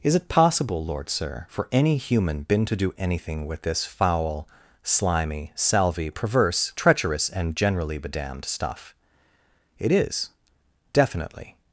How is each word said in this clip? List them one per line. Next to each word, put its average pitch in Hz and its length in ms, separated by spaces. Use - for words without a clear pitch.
"Is 151 120
it 180 140
possible, 135 540
Lord 76 260
Sir, - 380
for - 240
any 147 260
human 85 440
been 104 240
to 110 100
do 95 220
anything 82 480
with 76 160
this 80 220
foul, 80 640
slimy, 80 720
salvy, 87 560
perverse, 107 640
treacherous, - 560
and 85 260
generally 87 420
bedamned 71 460
stuff?" - 500
"It 123 140
is. - 380
Definitely. - 640